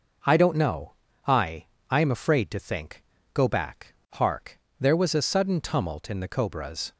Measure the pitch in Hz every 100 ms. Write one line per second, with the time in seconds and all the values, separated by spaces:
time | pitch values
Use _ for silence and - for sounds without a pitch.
0 | _ _ - 165 175 151 147 78 - _
1 | _ _ - 127 85 80 - _ _ 131
2 | 156 120 - 147 95 98 - 87 78 -
3 | _ _ _ - 127 104 76 - - _
4 | _ - 113 73 - - _ _ 135 165
5 | 180 156 - 190 196 175 - 147 87 76
6 | - 98 90 - 107 80 69 - -